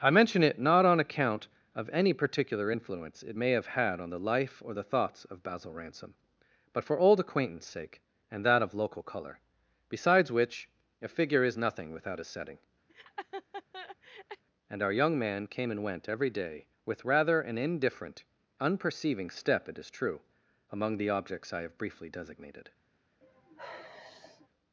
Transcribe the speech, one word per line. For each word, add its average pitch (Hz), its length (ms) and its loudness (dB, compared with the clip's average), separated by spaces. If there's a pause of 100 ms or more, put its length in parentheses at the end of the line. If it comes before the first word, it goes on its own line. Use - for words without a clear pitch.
I 131 60 6
mention 196 320 8
it 151 160 6
not 165 260 6
on 175 160 8
account 127 480 0 (280)
of 113 180 -6
any 185 180 4
particular 127 600 0
influence 95 520 -6
it 107 160 -10
may 123 180 2
have 113 140 2
had 104 320 0
on 87 120 -8
the 87 80 -6
life 120 440 -2
or 117 120 -10
the 104 100 -6
thoughts 113 420 -2
of 92 160 -16
Basil 87 300 -10
Ransom, 82 440 -14 (580)
but 117 100 -2
for 147 160 -2
old 190 220 8
acquaintance 107 440 -4
sake - 360 -12 (280)
and 104 160 -8
that 120 160 6
of 98 120 -2
local 104 300 -4
colour; 76 360 -12 (480)
besides 175 460 4
which, 120 360 0 (320)
a 117 60 -10
figure 143 380 2
is 117 100 0
nothing 104 380 -4
without 82 260 -8
a 80 60 -10
setting, 76 320 -12 (2000)
and 104 140 -4
our 98 80 2
young 147 260 2
man 104 300 -2
came 123 240 -6
and 104 120 -4
went 92 240 -6
every 120 220 -2
day, 87 380 -8 (180)
with - 180 -8
rather 151 380 2
an 113 160 -6
indifferent, 131 680 -4 (360)
unperceiving 143 680 -2
step, - 360 0
it - 120 -12
is 73 100 -16
true, 90 320 -4 (480)
among 107 280 -2
the 104 120 -2
objects 98 420 -4
I 87 120 -4
have 82 160 -12
briefly 85 320 -8
designated. 78 580 -14 (2000)